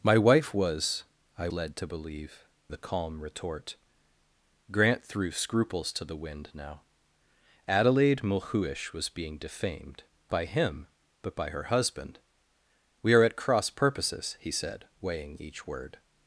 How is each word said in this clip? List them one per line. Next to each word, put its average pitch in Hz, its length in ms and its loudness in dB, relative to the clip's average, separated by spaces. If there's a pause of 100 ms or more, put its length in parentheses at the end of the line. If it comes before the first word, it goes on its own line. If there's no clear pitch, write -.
"My 107 140 8
wife 123 360 6
was, 87 500 0 (340)
I 87 120 -4
led 82 280 -4
to 87 100 -6
believe," 76 580 -10 (220)
the - 160 -14
calm 80 380 -6
retort. - 560 -8 (960)
Grant 107 340 4
threw 92 260 -2
scruples 110 640 -2
to 90 120 -8
the 80 120 -8
wind 76 360 -10
now. 73 280 -12 (840)
Adelaide 131 580 4
Mulhuish 98 680 0
was 82 160 -6
being 78 300 -8
defamed, 78 680 -8 (280)
by 85 140 0
him, 95 420 -2 (340)
but - 140 -8
by 78 160 -4
her 76 120 -6
husband. - 540 -2 (840)
"We 113 100 4
are 117 100 10
at 113 120 2
cross 113 340 0
purposes," - 720 -2
he - 100 -6
said, - 380 -6 (120)
weighing 78 400 -6
each - 280 -12
word. 67 320 -10 (280)